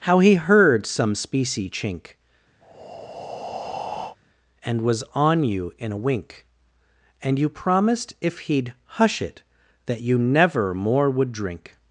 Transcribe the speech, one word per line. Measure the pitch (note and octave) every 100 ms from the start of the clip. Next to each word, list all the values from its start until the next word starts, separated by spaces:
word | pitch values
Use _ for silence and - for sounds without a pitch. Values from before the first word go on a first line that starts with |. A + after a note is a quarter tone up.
How | - F#3
he | G3
heard | F#3 D#3+ G#3 F3+ A#2 -
some | - A2
specie | G2+ - C3+ B2+ - F#2+
chink, | - G#2+ E2+ - _ _ _ _ _ _ - - - - - - - - - - - - - - - _ _ _ _
And | - A#2
was | A#2 A2+ -
on | C#3+ D3+ E3
you | C3+ G2 F2 _
in | A2+
a | G2+
wink, | B2 A#2+ D2+ - _ _ _ _ _ _ _ _
And | C3+ C#3
you | D3
promised | - F#3 F#3 G#3+ A#3 - -
if | E3+ E3+
he'd | - C#3+ B2 - _
hush | - A3 -
it | E2 - _ _ _ _ -
that | A2+
you | A#2+ B2
never | A#2+ C#3+ F3 C3+ G2
more | F#2 G#2 C3 C#3+
would | C3 C3
drink? | A2 G2 E2+ - _ _